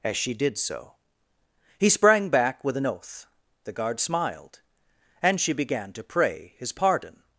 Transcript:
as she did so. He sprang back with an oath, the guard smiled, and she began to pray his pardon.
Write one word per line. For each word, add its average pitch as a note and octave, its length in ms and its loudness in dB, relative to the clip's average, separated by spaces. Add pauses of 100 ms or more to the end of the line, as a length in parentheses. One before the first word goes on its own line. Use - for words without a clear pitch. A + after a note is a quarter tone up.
as G#2+ 140 -2
she - 160 -4
did B2 240 -2
so. - 360 -8 (840)
He G#3 100 4
sprang G#3 400 6
back C3 340 2
with C3 140 -2
an C3+ 80 -2
oath, - 400 -6 (380)
the A2 80 -8
guard A#2 280 -4
smiled, A#2+ 600 -4 (640)
and F#3 180 2
she D#3+ 140 0
began A#2+ 400 -4
to A2 100 -12
pray F2+ 540 -2
his B2 140 -8
pardon. F#3 500 -2 (160)